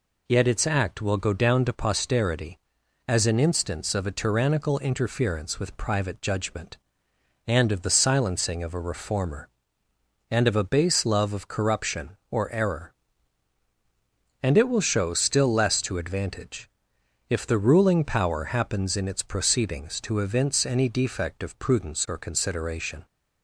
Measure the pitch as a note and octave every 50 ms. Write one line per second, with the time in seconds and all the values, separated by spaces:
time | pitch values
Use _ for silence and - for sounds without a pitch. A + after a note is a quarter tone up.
0 | _ _ _ _ _ - B2 B2 B2 B2 A#2 - - D#3 D3+ C#3+ A2+ F2 _ -
1 | G#2+ G2+ G#2 G2 - A2 G2+ F2+ A#2+ A#2+ B2 B2+ B2+ A#2+ - - - A2 G2 -
2 | - - C3 A#2+ A2 F2+ D#2+ D2+ D#2+ - - _ _ _ _ _ _ _ _ _
3 | _ - B2 A2+ G#2 A#2 A2 A2+ C#3 E3 D#3+ - - - F2 E2 F#2+ - - G2+
4 | F#2 G2+ F#2+ - - A2 G#2 A2+ B2+ C#3+ D#3 D3 - D#3 C#3 C3+ C3 C#3 B2+ -
5 | C3 G#2+ - - C3 G2+ E2+ D#2 D2+ - - - G2+ - - - - - G#2+ G2
6 | G2 F#2 - - - - G2 F#2+ - - - E2+ E2 - - _ _ _ _ _
7 | _ _ _ _ _ _ _ _ _ - A#2 B2+ B2 A2 G#2+ F#2 F2 G#2 - -
8 | - C3 C3+ C#3 B2 G2 F2+ E2+ - - E2+ E2+ E2+ E2 F2 F2+ E2 F2 F2 -
9 | - - A2 G2+ F#2 E2 D2 E2 - _ _ _ _ _ _ _ _ _ _ _
10 | _ _ _ _ _ _ A2+ A#2 B2 A#2+ G#2 G#2+ G2+ - - C#3 E3 F3+ - -
11 | - A#2 G#2 G#2 G#2 G#2 G#2 G2 - _ - - G#2+ A2 A2 - - - - E2+
12 | D2 D2+ F#2+ _ _ _ - A#2+ G2+ - - A2 A2 G2+ E2 E2 E2 - _ _
13 | _ _ _ _ _ _ _ _ _ _ _ _ _ _ _ _ _ _ _ _
14 | _ _ _ _ _ _ _ _ - C3 C#3+ G3+ B3 B3+ B3+ A3 E3 - - A2+
15 | F2+ E2 F2 - - - - C#3 C#3 B2+ A2 A2 G#2+ G2 - - - - G2+ F2
16 | E2 E2 F#2+ G2 G2 F#2 - - - - - - - _ _ _ _ _ _ _
17 | _ _ _ _ _ _ B2 A2+ - - B2+ G#2+ G2+ A#2 D3 F#3 G3+ F#3+ F3+ E3+
18 | D3+ - - A#2 F#2+ F2 D#2+ D2+ - - - A#2+ A#2 - - G2 F#2+ F#2 - G2
19 | F#2+ G2 F#2 - - _ - F#2+ - - - B2+ A2+ F#2+ F2 C#2+ D2+ E2 - -
20 | - - A2+ G#2 G2+ G2 G#2+ B2 C#3 C#3+ - - - C3 B2 B2 C3 B2 A2 B2
21 | C3 B2 - - F2+ D#2 - _ F#2 F2 - _ - - C3 A2+ - D#2 D2+ -
22 | - - F2 - - F2 E2+ - - G2 E2+ E2 E2 E2 E2 E2 - - - -
23 | - _ _ _ _ _ _ _